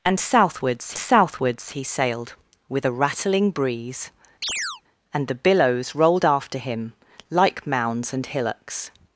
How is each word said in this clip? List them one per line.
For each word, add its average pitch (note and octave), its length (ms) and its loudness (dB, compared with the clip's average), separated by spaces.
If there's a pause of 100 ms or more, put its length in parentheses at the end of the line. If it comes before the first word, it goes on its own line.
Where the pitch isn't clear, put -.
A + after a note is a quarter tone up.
And F#3 160 0
southwards D#3+ 760 0
southwards D#3+ 760 2
he C#3 120 -8
sailed A#2+ 520 -4 (340)
with C3+ 160 -2
a C3 60 2
rattling F#3+ 600 0
breeze, B2 600 -4 (1000)
and C#3+ 140 -2
the B2+ 80 -4
billows C3 600 2
rolled E3+ 300 4
after C#3+ 340 2
him A2+ 340 -6 (380)
like F3+ 360 0
mounds A#2+ 460 -2
and C3 120 -4
hillocks. - 680 -6 (240)